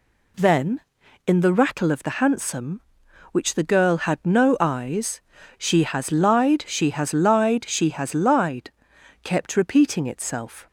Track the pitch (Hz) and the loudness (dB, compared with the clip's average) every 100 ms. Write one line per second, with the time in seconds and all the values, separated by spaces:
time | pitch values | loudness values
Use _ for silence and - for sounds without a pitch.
0 | _ _ _ - 185 151 151 262 _ _ | _ _ _ 0 2 4 0 -6 _ _
1 | _ _ - 180 180 185 285 - 165 147 | _ _ 0 2 4 4 2 0 -2 -2
2 | 151 - 269 269 - 135 123 196 _ _ | -4 -2 0 0 -6 -8 -8 -10 _ _
3 | _ - - 180 - - 156 196 185 170 | _ -20 -6 -4 -2 -4 0 2 2 0
4 | - 151 175 214 262 269 165 127 123 180 | -2 -2 0 2 2 2 0 -2 -6 -6
5 | 226 - _ - - _ - 170 156 139 | -6 -10 _ -20 -20 _ 0 2 2 -2
6 | - 156 196 226 262 302 - - 151 151 | -2 0 2 2 2 0 -2 -2 -2 -2
7 | 147 151 190 220 220 233 - - 165 143 | -2 0 2 2 2 -2 -4 -2 -2 -2
8 | 139 151 214 285 175 127 - _ _ _ | -6 -2 2 2 0 -6 -14 _ _ _
9 | - _ - 185 - 202 185 285 294 - | -20 _ -4 -4 -2 -2 2 2 2 0
10 | 131 - - 123 117 - - | -6 -8 -8 -8 -10 -16 -20